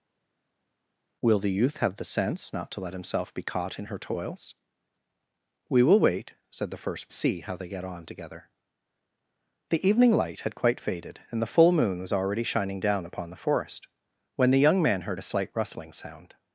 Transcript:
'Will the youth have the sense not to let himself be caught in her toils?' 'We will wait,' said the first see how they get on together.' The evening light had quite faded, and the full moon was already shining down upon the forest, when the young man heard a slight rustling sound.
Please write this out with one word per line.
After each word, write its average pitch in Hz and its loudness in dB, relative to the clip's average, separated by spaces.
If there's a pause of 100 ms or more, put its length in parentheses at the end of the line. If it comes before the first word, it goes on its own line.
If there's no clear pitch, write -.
(1200)
'Will 110 6
the 98 0
youth 113 0
have 101 0
the - -8
sense - -2
not 87 -6
to - -8
let 92 -6
himself 90 -4
be 92 -6
caught 92 -6
in 107 -8
her 95 -8
toils?' 95 -6 (1120)
'We 123 6
will 180 6
wait,' 107 0 (160)
said 98 -6
the 90 -8
first - -8
see 98 0
how 92 -8
they 90 -10
get 92 -6
on 87 -10
together.' 85 -12 (1200)
The 165 2
evening 226 6
light 87 0
had - -4
quite - 2
faded, 85 -6 (100)
and 113 -2
the 110 -2
full 170 8
moon 101 2
was 95 -4
already 98 0
shining 98 -2
down 101 0
upon 85 -8
the 87 -14
forest, - -4 (480)
when 127 4
the 135 4
young 170 4
man 101 2
heard 95 -4
a 95 -6
slight 98 -2
rustling 92 -4
sound. 80 -12 (200)